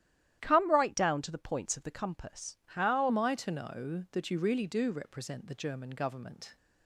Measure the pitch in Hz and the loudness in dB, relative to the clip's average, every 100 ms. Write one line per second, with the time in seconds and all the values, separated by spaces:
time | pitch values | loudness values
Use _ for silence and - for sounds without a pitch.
0 | _ _ _ _ - 311 370 294 254 - | _ _ _ _ 4 6 8 6 4 4
1 | 175 147 147 160 - 139 90 - - - | 4 2 -2 -10 -4 -4 -2 -6 -6 -6
2 | 196 165 - - - - _ - 196 254 | -6 -6 -10 -10 -12 -12 _ 0 2 4
3 | 269 220 233 262 - 156 123 120 131 170 | 4 4 2 0 -2 -4 -6 -8 -4 -6
4 | 180 185 - 175 190 247 190 214 247 151 | -4 -4 -2 0 2 2 0 0 0 -2
5 | - - 127 135 190 143 151 131 127 131 | -8 -10 -8 -8 -8 -6 -4 -4 -8 -4
6 | 139 131 120 - - - _ _ | -4 -4 -12 -14 -18 -20 _ _